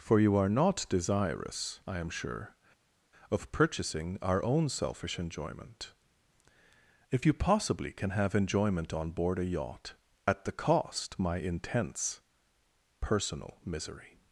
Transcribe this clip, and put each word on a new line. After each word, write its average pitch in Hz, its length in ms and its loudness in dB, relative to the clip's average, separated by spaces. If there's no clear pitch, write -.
For 110 180 4
you 104 160 6
are 98 140 4
not 156 400 2
desirous, 90 960 0
I 92 120 -4
am 82 100 -4
sure, - 480 -8
of - 220 -2
purchasing 90 720 0
our 92 200 2
own 147 260 2
selfish - 520 -6
enjoyment - 720 -10
if 131 160 2
you 156 80 8
possibly 151 600 0
can - 180 -4
have 98 240 2
enjoyment 98 580 2
on 80 200 -2
board 90 280 0
a 90 60 0
yacht 76 480 -6
at - 180 0
the - 80 -4
cost - 680 0
my 87 200 0
intense 85 840 -4
personal - 640 -2
misery. - 540 -8